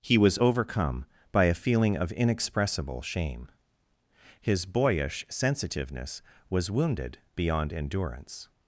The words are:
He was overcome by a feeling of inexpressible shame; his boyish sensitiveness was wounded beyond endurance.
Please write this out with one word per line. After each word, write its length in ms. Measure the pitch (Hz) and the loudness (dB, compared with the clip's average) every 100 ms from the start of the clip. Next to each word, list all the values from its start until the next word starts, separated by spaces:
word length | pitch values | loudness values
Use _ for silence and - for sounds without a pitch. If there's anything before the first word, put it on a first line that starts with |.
He 160 | - 117 | 6 6
was 220 | 101 - | 6 6
overcome 640 | 120 123 110 113 78 64 67 _ _ | 4 4 -2 -2 -2 -2 -10 _ _
by 120 | 104 | 4
a 100 | 87 | 4
feeling 420 | 85 123 113 110 90 | 2 2 2 2 2
of 160 | 87 | -2
inexpressible 880 | - 117 113 - - 101 - 67 64 | 0 0 0 -2 -2 -2 -2 -6 -8
shame; 460 | - 90 80 60 62 _ _ _ _ _ _ _ - _ | -6 -4 -4 -6 -14 _ _ _ _ _ _ _ -20 _
his 240 | - 95 | -2 -2
boyish 600 | 95 117 135 85 71 - - | 0 0 2 2 -2 -6 -12
sensitiveness 960 | - 131 143 - - 67 65 62 - _ _ _ | -2 -2 -2 -4 -6 -6 -8 -10 -12 _ _ _
was 220 | 92 87 | -2 0
wounded 480 | 110 165 107 64 - _ | -2 -2 -2 -6 -12 _
beyond 380 | - 82 80 76 | -4 0 0 -2
endurance. 760 | 82 73 98 85 60 - - - _ | -4 -4 -4 -4 -8 -14 -18 -18 _